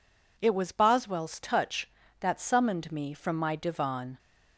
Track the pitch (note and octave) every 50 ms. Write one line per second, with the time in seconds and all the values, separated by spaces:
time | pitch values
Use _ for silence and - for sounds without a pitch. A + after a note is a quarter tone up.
0 | _ _ _ _ _ _ _ _ - A3+ G3 F#3+ F#3 E3+ - - G#3+ G#3+ A#3+ B3+
1 | B3 G3+ F#3+ E3 D#3+ D#3 - - - - A#3+ G3+ - - - - - _ _ _
2 | _ _ _ _ - F#3 E3+ - - - B3 B3 B3 A#3 F#3+ E3+ D#3+ D#3 D#3 D3+
3 | C#3+ C#3 D3 - - F3+ E3 D#3+ D#3+ D#3 D#3+ D3+ - F3 D#3+ - D3 C3+ C3 B2+
4 | B2 B2+ B2+ - _ _ _ _ _ _ _